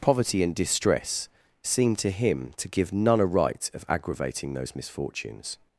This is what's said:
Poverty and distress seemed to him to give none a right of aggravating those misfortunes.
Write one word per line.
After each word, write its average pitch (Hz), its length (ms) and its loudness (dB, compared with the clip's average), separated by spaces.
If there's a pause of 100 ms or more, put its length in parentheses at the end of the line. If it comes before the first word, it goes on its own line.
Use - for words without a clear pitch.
Poverty 123 400 2
and 87 140 2
distress - 720 0 (320)
seemed 117 380 2
to 104 100 0
him 87 480 0
to - 100 -8
give 90 240 0
none 110 280 4
a 101 60 6
right 85 460 0
of - 140 -12
aggravating 71 680 -4
those 65 200 -6
misfortunes. - 840 -10 (180)